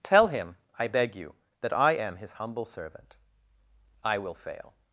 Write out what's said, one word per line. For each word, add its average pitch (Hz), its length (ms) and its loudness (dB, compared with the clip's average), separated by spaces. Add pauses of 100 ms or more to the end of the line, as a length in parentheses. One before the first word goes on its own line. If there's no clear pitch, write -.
"Tell 214 240 8
him, 95 300 -6 (200)
I 117 100 -2
beg 117 280 0
you, 82 200 -12 (260)
that 120 120 -4
I 147 200 4
am 101 240 -4
his 104 160 -14
humble 113 320 -8
servant." - 500 -14 (880)
"I 107 160 -2
will 92 160 -8
fail." - 400 -14 (180)